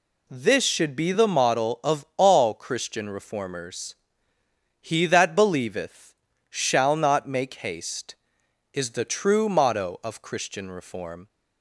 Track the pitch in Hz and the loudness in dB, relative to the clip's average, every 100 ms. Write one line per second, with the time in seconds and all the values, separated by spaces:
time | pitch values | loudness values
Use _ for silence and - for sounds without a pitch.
0 | _ _ _ 127 151 269 - - 156 127 | _ _ _ -2 2 2 2 0 -2 -2
1 | 165 190 220 160 123 113 113 123 - 151 | -2 2 4 4 2 2 -2 -2 -2 -4
2 | - - 196 170 117 - - 123 - 113 | -6 4 6 6 4 0 -6 -6 -6 -8
3 | 104 98 - 107 92 87 87 - - - | -8 -10 -8 -8 -8 -10 -12 -14 -14 -16
4 | _ _ _ _ _ _ _ _ - 165 | _ _ _ _ _ _ _ _ -4 -2
5 | 170 175 180 160 214 151 113 95 80 - | 4 4 4 4 2 2 -2 -6 -10 -14
6 | - _ _ _ _ - - 147 135 156 | -20 _ _ _ _ -6 0 2 2 2
7 | 151 139 131 131 131 - 110 82 - - | 2 0 0 -6 -6 -8 -10 -8 -10 -12
8 | - - _ _ _ _ _ - 123 120 | -14 -20 _ _ _ _ _ -8 -6 -6
9 | 113 - 196 214 220 170 135 107 90 92 | -6 -2 0 2 2 2 2 0 -4 -8
10 | 113 - - 113 - - 95 92 - 92 | -12 -12 -12 -10 -8 -10 -12 -14 -14 -12
11 | 85 87 98 _ _ _ | -12 -12 -18 _ _ _